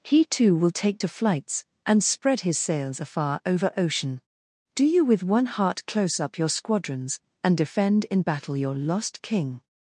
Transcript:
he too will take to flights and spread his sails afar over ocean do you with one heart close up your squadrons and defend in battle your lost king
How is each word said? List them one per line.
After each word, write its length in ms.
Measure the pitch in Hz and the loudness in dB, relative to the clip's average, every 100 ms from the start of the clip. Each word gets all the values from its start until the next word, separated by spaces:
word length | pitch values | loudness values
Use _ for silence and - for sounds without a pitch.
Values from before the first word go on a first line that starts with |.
he 220 | - 302 | 4 4
too 300 | 320 - 220 | 4 4 4
will 160 | 165 175 | 6 2
take 280 | - 208 202 | 2 -2 -2
to 100 | 180 | -6
flights 560 | - 226 151 - - _ _ | -2 0 0 -4 -10 _ _
and 180 | - 214 | 2 2
spread 380 | - - 269 262 | 2 -2 -2 0
his 180 | 180 160 | -2 -2
sails 420 | - 151 135 131 | -2 -2 -4 -8
afar 400 | 143 - 147 143 - | -8 -4 -2 -2 -2
over 260 | 180 190 - | 0 0 -2
ocean 440 | 170 - 139 131 _ _ _ _ _ | -2 -2 -6 -8 _ _ _ _ _
do 100 | - | 0
you 200 | 285 349 | 2 4
with 180 | 277 208 | 4 2
one 240 | 185 220 247 | 2 0 0
heart 360 | 220 185 - - | 0 0 -2 -4
close 340 | 214 185 - | -2 -2 -2
up 180 | 143 - | -4 -2
your 100 | 160 | -2
squadrons 720 | - - 214 160 131 131 - _ _ | -2 -2 -2 -2 -8 -8 -10 _ _
and 140 | 185 165 | 0 2
defend 480 | 151 - 202 208 - | 0 0 2 2 0
in 160 | 190 | -2
battle 360 | 170 147 - 139 | 0 -4 -4 -4
your 180 | 139 | -4
lost 480 | 139 143 185 - - | -2 -2 -4 -6 -12
king 380 | - 214 135 123 _ _ | -4 -4 -2 -8 _ _